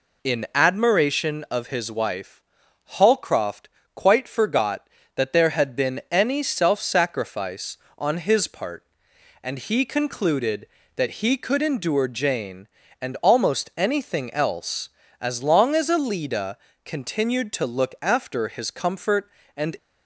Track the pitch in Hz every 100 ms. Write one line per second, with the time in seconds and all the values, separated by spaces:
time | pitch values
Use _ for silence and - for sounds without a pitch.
0 | _ _ 135 120 110 139 160 190 240 202
1 | 143 - 156 151 - 123 117 123 110 110
2 | 110 92 95 - _ _ _ _ _ -
3 | 208 262 - 127 104 - - _ _ -
4 | 190 233 - - 208 131 104 98 _ _
5 | _ - 131 170 165 156 139 123 131 131
6 | - 175 233 277 285 - 170 202 - 180
7 | 170 - 117 - 95 92 - - _ _
8 | 147 165 160 214 - - 90 85 _ _
9 | _ _ _ _ 127 135 - 226 262 294
10 | 294 - 190 143 117 104 - _ _ -
11 | 123 - 220 262 - 269 302 254 170 143
12 | 127 117 143 123 101 92 104 _ _ _
13 | 127 127 175 254 190 135 - - 202 285
14 | - 160 123 147 131 85 - - - _
15 | _ _ 123 120 143 170 254 311 285 339
16 | 269 190 143 113 95 104 _ _ - 151
17 | 127 - 226 254 220 - 139 123 131 -
18 | 165 254 - 123 110 - 113 - 180 190
19 | - 202 - _ _ - 156 151 _ _